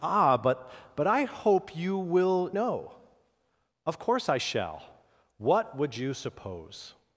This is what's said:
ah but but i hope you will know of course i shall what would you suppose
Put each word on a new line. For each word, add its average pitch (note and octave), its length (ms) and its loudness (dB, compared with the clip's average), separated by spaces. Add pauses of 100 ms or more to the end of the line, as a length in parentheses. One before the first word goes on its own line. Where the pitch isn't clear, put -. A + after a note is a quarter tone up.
ah E3 340 4
but B2+ 360 0 (240)
but D3 100 0
i B3 200 2
hope F#3+ 500 0
you F3+ 240 -2
will F3+ 520 2
know G3 440 -4 (920)
of E3 140 -4
course A#3+ 320 0
i C3+ 80 2
shall F2 440 -4 (540)
what D#3+ 400 2
would C#3 220 -2
you C3 160 -4
suppose - 800 -12 (220)